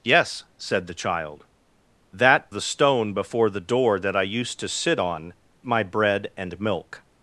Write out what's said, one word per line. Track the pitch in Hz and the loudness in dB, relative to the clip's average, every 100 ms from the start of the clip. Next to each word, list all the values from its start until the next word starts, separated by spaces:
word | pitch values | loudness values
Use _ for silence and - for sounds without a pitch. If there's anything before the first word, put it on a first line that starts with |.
"Yes," | 117 165 139 - - _ | 4 2 2 -8 -18 _
said | - 101 87 | -2 -2 -2
the | |
child, | 85 101 87 76 73 _ _ _ _ _ _ _ | -6 -2 -2 -4 -12 _ _ _ _ _ _ _
"that | 95 127 143 - | 2 4 4 2
the | 104 | -8
stone | - - 143 127 107 | -8 2 4 4 0
before | 98 95 117 110 | -4 -4 0 0
the | 98 | 0
door | 87 120 123 98 | -2 2 2 2
that | 98 98 | 0 0
I | |
used | 98 113 120 - | -2 -4 -6 -8
to | 101 | -8
sit | - 170 139 | -4 -2 0
on | 90 80 82 - _ _ 127 | -2 -6 -12 -18 _ _ -2
my | 117 | -2
bread | 95 107 107 101 104 - | 0 2 2 2 -4 -10
and | 92 85 | -10 -4
milk." | 107 87 - - _ _ | -4 -4 -6 -20 _ _